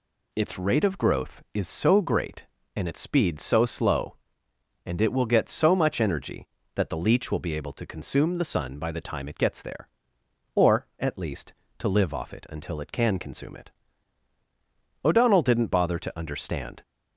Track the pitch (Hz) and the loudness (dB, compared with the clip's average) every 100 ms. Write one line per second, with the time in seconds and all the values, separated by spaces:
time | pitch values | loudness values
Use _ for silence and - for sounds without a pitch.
0 | _ _ _ - 107 - 92 127 196 190 | _ _ _ -4 -4 -2 0 2 0 2
1 | 110 69 65 - - 104 92 - - 202 | 2 2 -2 -12 -6 -2 -2 2 4 4
2 | 160 104 50 - - _ _ - 87 - | 2 -2 -2 -10 -20 _ _ -4 -4 -4
3 | - 135 95 76 - 113 120 - 110 73 | 0 2 2 0 2 4 4 2 2 2
4 | 50 - _ _ _ _ _ _ - 85 | -2 -12 _ _ _ _ _ _ -8 0
5 | 107 131 117 117 - - 156 185 156 - | 0 0 2 2 2 2 2 4 0 2
6 | 107 76 58 50 - _ _ - 92 82 | 0 0 -4 -12 -14 _ _ -4 -4 0
7 | 95 120 - 90 82 78 71 - 76 80 | 2 2 0 -4 -2 -4 -6 -10 -12 -10
8 | - 139 160 175 - - 65 71 82 80 | -2 0 0 -2 -2 -2 -4 -6 -6 -6
9 | - 73 71 - 110 - - - - _ | -6 -8 -8 -2 -2 -2 -12 -12 -16 _
10 | _ _ _ _ _ - 147 113 _ _ | _ _ _ _ _ 4 4 4 _ _
11 | 135 - 82 - - _ _ _ 104 98 | -4 -4 -6 -6 -10 _ _ _ 0 2
12 | 87 69 57 - - 78 - 78 73 - | 0 -2 -8 -12 -12 -12 -8 -8 -6 -2
13 | 117 95 71 - 57 50 - _ _ _ | 0 0 -4 -8 -10 -14 -18 _ _ _
14 | _ _ _ _ _ _ _ _ _ _ | _ _ _ _ _ _ _ _ _ _
15 | 151 190 247 196 127 117 110 92 87 85 | 2 4 6 4 4 2 2 2 2 -2
16 | - - 80 71 - 78 60 - _ _ | -4 -6 -8 -6 -4 -4 -6 -12 _ _
17 | _ | _